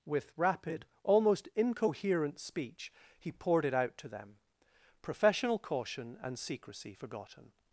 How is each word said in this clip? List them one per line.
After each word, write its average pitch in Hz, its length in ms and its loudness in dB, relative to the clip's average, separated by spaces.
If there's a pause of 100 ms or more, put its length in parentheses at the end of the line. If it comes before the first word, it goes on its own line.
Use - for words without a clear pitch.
With 147 300 -2
rapid, 165 500 0 (180)
almost 208 520 6
incoherent 196 840 0
speech - 520 -8 (280)
he 170 120 -8
poured 165 340 2
it 131 80 2
out 127 260 2
to - 80 -14
them. 104 280 -12 (680)
Professional 214 580 2
caution 123 640 -6
and 127 160 -6
secrecy - 560 -10
forgotten. 113 640 -14 (200)